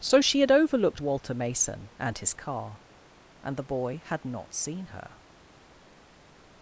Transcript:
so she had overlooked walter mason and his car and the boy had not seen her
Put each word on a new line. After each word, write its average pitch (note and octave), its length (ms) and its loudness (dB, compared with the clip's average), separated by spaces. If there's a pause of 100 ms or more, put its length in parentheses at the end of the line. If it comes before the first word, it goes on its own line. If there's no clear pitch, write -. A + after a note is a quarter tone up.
so - 160 8
she C#4 220 4
had C4+ 100 4
overlooked C4 520 4
walter C#3 340 -2
mason A#2+ 640 -4
and B2 180 -4
his - 160 -2
car A2 460 -8 (640)
and C#3 140 -4
the C#3 80 -6
boy C3 420 -4
had D#3+ 180 -6
not B2 300 -8
seen F3+ 340 -6
her - 300 -16 (1400)